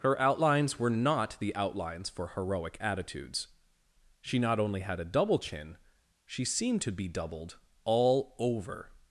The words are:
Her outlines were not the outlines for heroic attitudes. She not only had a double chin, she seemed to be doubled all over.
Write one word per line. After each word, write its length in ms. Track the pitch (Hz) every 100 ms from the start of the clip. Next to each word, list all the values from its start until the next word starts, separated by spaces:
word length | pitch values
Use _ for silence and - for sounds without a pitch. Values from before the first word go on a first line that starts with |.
Her 180 | 135 139
outlines 600 | 131 139 156 147 143 -
were 100 | 120
not 480 | 113 131 151 107 -
the 160 | 104
outlines 540 | 101 98 98 82 85 95
for 200 | - 85
heroic 460 | - 95 95 82 -
attitudes. 720 | 107 95 87 73 67 - - - _ _ _ _ _ _
She 200 | - 127
not 200 | 117 110
only 220 | 107 98
had 180 | 95 90
a 60 |
double 320 | 85 135 208 180
chin, 400 | - 76 76 85 _ _ _ _
she 180 | _ -
seemed 380 | 127 - 240 226
to 100 | -
be 160 | 92 92
doubled 520 | 85 82 80 85 - _ _
all 520 | - 113 127 135 - -
over. 540 | 123 117 - 131 - - _